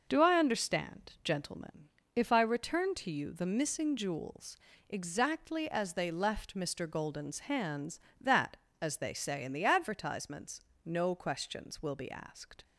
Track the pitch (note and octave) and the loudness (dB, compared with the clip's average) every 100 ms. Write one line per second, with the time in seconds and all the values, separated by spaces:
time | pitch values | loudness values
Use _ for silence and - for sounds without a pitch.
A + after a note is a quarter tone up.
0 | _ C4+ E4 F4 D4 A#3 - D#3+ D3 - | _ 6 8 8 4 2 2 0 -2 -12
1 | - - - D3 - - - - D3+ _ | -18 -8 0 0 0 -12 -12 -16 -20 _
2 | _ - A#3 A3+ A3+ A#3 - E4 F#4+ F#4 | _ 0 6 6 6 2 2 0 2 0
3 | - D3 D3 E3 F3+ G#3+ D4 - D4+ C4 | -4 -4 -4 -2 0 2 2 0 0 0
4 | G3+ D#3 - - - - - - _ G#3 | 0 -2 -6 -10 -16 -16 -20 -20 _ -6
5 | F3 F3 C4+ D#4+ - D#4+ D#4 - G3 F3 | -2 2 2 2 -4 -4 -2 -2 -2 -2
6 | F3 E3 G3+ G#3 - G3 F3 - E3 D#3+ | -2 2 2 0 -6 -4 -4 -2 -2 -2
7 | D3+ D3 D3 - - C#4+ F3 D3 D3 - | -2 -4 -8 -8 -4 -2 0 -2 -6 -10
8 | - _ B3+ A#3 A#2+ - _ _ D#3+ - | -18 _ 4 4 4 -8 _ _ -4 -2
9 | B2 - - C#3+ B2+ C#3 G#3+ F4+ D#4+ G#3 | -4 -4 -4 -4 -4 0 4 2 0 -6
10 | D3+ - - C#3+ - - - _ - E3+ | -4 -4 -6 -10 -12 -16 -16 _ -4 0
11 | F3 F3+ E3+ C3+ - - - - D3+ C#3 | 2 0 -4 -4 -6 -8 -10 -6 -4 -4
12 | C3 - - - - - - | -6 -8 -12 -16 -18 -20 -20